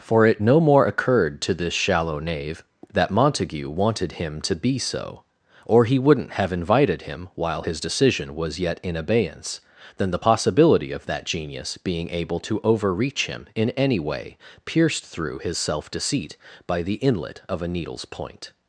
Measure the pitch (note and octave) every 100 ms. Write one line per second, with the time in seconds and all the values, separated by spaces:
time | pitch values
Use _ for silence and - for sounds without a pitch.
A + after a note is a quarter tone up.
0 | - A2+ A2 - G#2+ D3 D#3 C#3 G#2 -
1 | - B2 D#2+ C#2+ - E2+ E2+ - - F2
2 | E2 D2+ D#2+ D#2 D2 D#2+ _ _ - F#2+
3 | E2+ G2 C#3+ - E2 D2+ C#2 D#2 G#2+ A2
4 | E2+ - E2 D2+ - F2 B2 C3+ - B1+
5 | G1+ - _ _ _ _ - A2+ A2+ C3+
6 | C3+ C#3+ D2+ - F#2+ F2+ E2+ A#2+ C3 D#2
7 | - D2 F2+ - E2 D#2+ F2 D#2+ E2+ -
8 | C3+ - C#2 D2 E2 D#2 F2 E2 F#2 E2
9 | D#2 A2+ E2+ - - - _ _ - -
10 | G2 F2 - A2+ - G2+ D#3+ F#2+ C#2 C#2+
11 | - D2+ - E2+ D2+ C2+ D2+ - G2 E2+
12 | E2+ E2+ E2 E2+ - G#2+ G#2+ A2+ G2+ F2+
13 | C3+ - - B1 - - A2+ - C#3 G#2+
14 | D2+ C2+ A1 - - - - E3 E3 -
15 | - - D2+ B1+ F2+ E2 - D2+ - E2+
16 | - C#3+ D2+ - - - - F2 E2+ G#2+
17 | C3+ G2+ C2+ - - F2+ E2+ F2 D2+ B1
18 | - - C#2 - - _